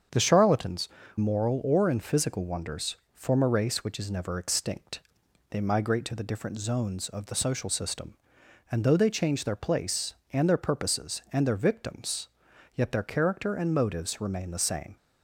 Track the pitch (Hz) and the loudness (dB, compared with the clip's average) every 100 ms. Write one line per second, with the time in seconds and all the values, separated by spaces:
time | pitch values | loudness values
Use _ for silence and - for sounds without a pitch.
0 | _ 127 - 170 214 147 - 90 - - | _ 0 6 8 8 4 0 -6 -8 -12
1 | - - 104 104 113 131 123 160 202 120 | -8 -2 0 2 0 0 2 2 4 0
2 | - 147 - - 90 87 80 76 - - | 0 0 0 -4 -4 -4 -6 -6 -8 -10
3 | _ _ - 131 131 117 113 - 110 - | _ _ 2 4 6 4 2 -2 -4 -6
4 | 101 95 90 90 - - - - _ - | -4 -4 -2 -4 -2 -2 -2 -8 _ -16
5 | _ _ _ _ _ 104 101 107 110 113 | _ _ _ _ _ -2 2 2 2 0
6 | 117 110 101 107 107 107 104 123 107 92 | -2 -8 -4 -4 -4 -4 -2 0 -2 -4
7 | - 101 101 - 131 131 98 - 87 - | -6 -8 -6 -2 -2 -2 -4 -4 -4 -8
8 | - - _ _ - - _ 117 113 165 | -10 -14 _ _ -20 -20 _ 2 4 6
9 | 220 - 160 139 - 104 - 160 87 - | 4 2 0 0 -2 -4 -2 -2 -2 -4
10 | - - _ 135 170 165 - 143 - - | -6 -12 _ 0 2 2 2 -2 -2 -4
11 | - - _ 139 135 101 151 220 - - | -6 -10 _ 0 2 2 0 0 -10 -10
12 | - - - _ _ - - - 123 110 | -8 -8 -10 _ _ -20 -12 -4 -2 -2
13 | 101 147 165 190 202 190 170 151 113 85 | -2 0 0 0 -4 -2 0 2 2 0
14 | 85 - 104 95 92 85 - 78 87 - | -6 -4 -4 -4 -4 -4 -2 -4 -8 -18
15 | _ _ | _ _